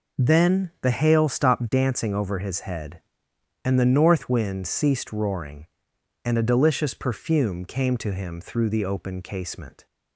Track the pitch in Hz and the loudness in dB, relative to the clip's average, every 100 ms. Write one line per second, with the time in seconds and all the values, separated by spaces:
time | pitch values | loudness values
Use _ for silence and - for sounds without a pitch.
0 | _ - 127 160 175 190 185 _ 127 120 | _ -2 4 4 4 2 -2 _ -2 2
1 | 156 156 156 - 135 123 120 131 131 123 | 4 4 2 2 2 2 0 0 0 -2
2 | 110 101 98 95 98 87 - 85 76 82 | -2 -2 -2 -4 -4 -6 -6 -8 -8 -14
3 | _ _ _ _ _ _ 131 127 127 135 | _ _ _ _ _ _ 0 2 4 4
4 | 165 165 - 123 104 95 92 - 147 135 | 4 4 2 0 0 -4 -6 -2 0 -2
5 | - 107 107 95 73 73 76 _ _ _ | -4 -2 -2 -2 -6 -12 -18 _ _ _
6 | _ _ 120 117 113 123 156 139 147 - | _ _ -2 0 2 4 2 2 -6 -4
7 | 135 113 - 160 117 87 92 135 131 123 | -6 -6 0 0 0 -2 -6 -2 -2 -2
8 | 107 95 90 85 - 117 113 110 98 98 | -4 -4 -6 -8 -6 -2 0 0 -2 -4
9 | 98 92 - 95 90 - 69 - _ _ | -4 -8 -8 -8 -8 -10 -14 -16 _ _
10 | _ | _